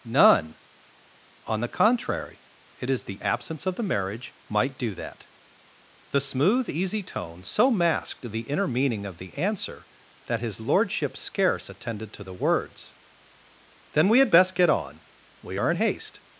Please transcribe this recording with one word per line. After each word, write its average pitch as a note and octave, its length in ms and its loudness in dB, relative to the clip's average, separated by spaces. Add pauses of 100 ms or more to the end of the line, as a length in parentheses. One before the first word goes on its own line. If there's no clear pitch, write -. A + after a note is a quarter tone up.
"None. A#2+ 520 4 (880)
On A2 140 0
the A#2 80 0
contrary, G2+ 760 0 (380)
it B2+ 100 -2
is C3 140 0
the F#2+ 180 -8
absence A#2+ 480 -2
of F#3 80 -2
the A#3 80 -4
marriage A2 540 -2 (100)
might A2+ 320 0
do A2 160 -2
that." D#2+ 320 -10 (840)
The C#3 100 2
smooth, G3+ 480 0
easy F#3 340 -2
tone F2 400 -8
so A#3+ 260 2
masked E3+ 640 0
the A2+ 180 -4
inner F3 180 0
meaning A#2+ 380 0
of F#2 120 -6
the F#2+ 160 -10
answer D3 560 -4 (380)
that A#2 140 0
his A2+ 200 -4
lordship D3+ 560 0
scarce D3 520 0
attended G#2+ 440 -6
to - 100 -12
the F#2 120 -8
words. B2 580 -2 (1000)
"Then D#3+ 160 4
we A#3 120 4
had B3 120 4
best F3+ 240 6
get F3+ 140 4
on. D2+ 320 -2 (400)
We F#2+ 180 -4
are B2 140 2
in F3 60 0
haste." F#3+ 440 -4 (200)